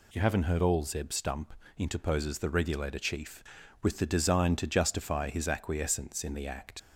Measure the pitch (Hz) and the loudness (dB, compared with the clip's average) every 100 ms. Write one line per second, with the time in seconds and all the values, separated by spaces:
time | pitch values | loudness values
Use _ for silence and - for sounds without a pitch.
0 | - 90 107 104 82 85 90 85 73 78 | -6 2 4 4 2 4 4 4 0 -6
1 | 73 - - 69 78 - - - 87 - | -4 -4 -4 -4 -8 -14 -18 -6 -4 -2
2 | - 78 73 71 82 82 82 73 71 - | 0 0 0 -4 0 0 0 -2 -4 -4
3 | - 76 - - - - - - 101 - | -4 -6 -8 -16 -20 -20 -20 -2 -2 0
4 | 80 90 80 90 87 87 82 92 85 - | 0 2 4 6 6 4 2 2 2 -2
5 | - 73 73 78 80 76 - 78 80 - | -2 -2 -2 -4 -2 -4 -4 -4 -2 -2
6 | 67 - 71 71 69 67 - - - | -4 -8 -6 -6 -6 -10 -12 -18 -18